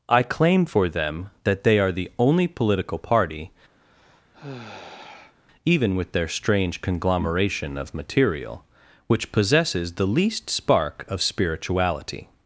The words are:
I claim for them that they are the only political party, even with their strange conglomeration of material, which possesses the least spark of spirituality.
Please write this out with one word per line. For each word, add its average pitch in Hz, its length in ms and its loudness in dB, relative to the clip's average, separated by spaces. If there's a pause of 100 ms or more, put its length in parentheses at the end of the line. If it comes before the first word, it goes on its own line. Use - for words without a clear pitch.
I 120 140 6
claim 175 420 2
for 98 260 2
them 80 420 -4 (120)
that 98 200 0
they 110 160 6
are 95 120 2
the 87 280 -6
only 165 280 4
political 104 500 0
party, 80 560 -2 (2250)
even 131 300 4
with 92 180 -4
their 85 160 0
strange 95 520 0
conglomeration 87 960 -2
of 69 180 -8
material, 76 720 -2 (420)
which - 240 0
possesses 101 640 0
the 95 140 0
least 185 420 0
spark - 580 0
of 98 140 -6
spirituality. 87 1080 -2 (160)